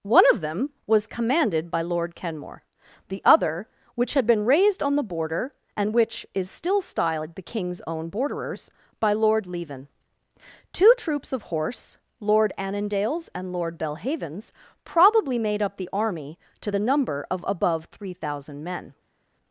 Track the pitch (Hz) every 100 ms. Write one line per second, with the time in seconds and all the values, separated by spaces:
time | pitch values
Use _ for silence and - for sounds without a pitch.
0 | 196 254 523 220 151 165 285 _ - 214
1 | - - 233 311 254 160 170 165 175 175
2 | 170 - 175 160 87 - _ _ _ -
3 | _ 190 220 220 170 160 - _ _ -
4 | 240 285 220 220 208 311 403 381 277 285
5 | 214 165 160 165 262 _ _ - 208 226
6 | 226 - - 196 185 - 339 403 381 -
7 | 170 160 156 170 - 226 180 180 - 160
8 | 165 202 269 175 131 - - _ _ _
9 | 214 214 220 220 185 175 156 131 143 _
10 | _ _ _ _ - - _ - 403 508
11 | - 294 - 254 - 156 160 - - -
12 | _ _ 208 214 214 - 196 202 208 202
13 | 214 330 - 185 185 180 170 170 156 156
14 | 202 302 160 165 - _ - _ - 339
15 | 381 440 294 247 214 208 202 - 185 196
16 | 220 170 143 165 _ _ - 196 214 294
17 | 226 143 - 180 - 175 185 165 160 -
18 | 196 180 151 147 139 143 165 170 90 _
19 | _ _ _ _ _